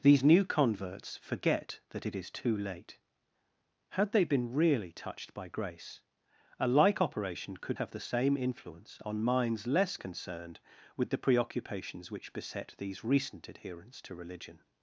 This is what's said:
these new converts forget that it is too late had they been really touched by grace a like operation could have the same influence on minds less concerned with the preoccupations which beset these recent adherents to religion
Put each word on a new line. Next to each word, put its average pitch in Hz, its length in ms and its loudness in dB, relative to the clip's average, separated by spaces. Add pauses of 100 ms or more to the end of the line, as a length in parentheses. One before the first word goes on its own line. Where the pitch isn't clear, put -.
these 143 220 8
new 175 220 8
converts 101 720 0
forget - 640 -2 (120)
that - 160 -6
it 208 80 -4
is 92 160 -8
too 113 260 -2
late 98 400 -8 (920)
had 196 240 -2
they 208 100 6
been 123 280 2
really 131 400 2
touched - 440 -10
by 95 120 -8
grace 90 540 -8 (580)
a 131 80 2
like 156 340 6
operation 101 540 -2
could - 240 -4
have 113 160 -4
the 107 100 -8
same 131 340 2
influence 120 680 -4
on 107 200 -2
minds 117 420 0
less 170 320 0
concerned 85 600 -10 (380)
with 127 140 0
the 131 80 0
preoccupations 113 920 0
which - 220 -10
beset - 460 -10
these 98 260 -8
recent 135 420 0
adherents 90 540 -12
to - 140 -12
religion 85 460 -12 (220)